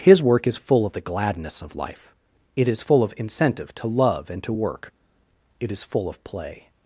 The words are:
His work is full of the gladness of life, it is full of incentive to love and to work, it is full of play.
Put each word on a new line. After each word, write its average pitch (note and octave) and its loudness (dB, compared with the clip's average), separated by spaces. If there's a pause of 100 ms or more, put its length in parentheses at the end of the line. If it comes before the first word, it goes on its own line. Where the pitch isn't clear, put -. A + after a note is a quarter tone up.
His F#3 8
work A#2+ 4
is A#2 0
full A#2 2
of G2+ -6
the - -8
gladness F2+ -4
of D#2+ -14
life, - -10 (420)
it B2 2
is A2 -4
full C3+ 4
of G#2 -4
incentive A2 -2
to - -8
love A2+ 0
and F2 -8
to A#2 -6
work, G#2+ -6 (680)
it A2 -6
is G2+ -8
full G2+ -6
of - -12
play. D#2 -14 (180)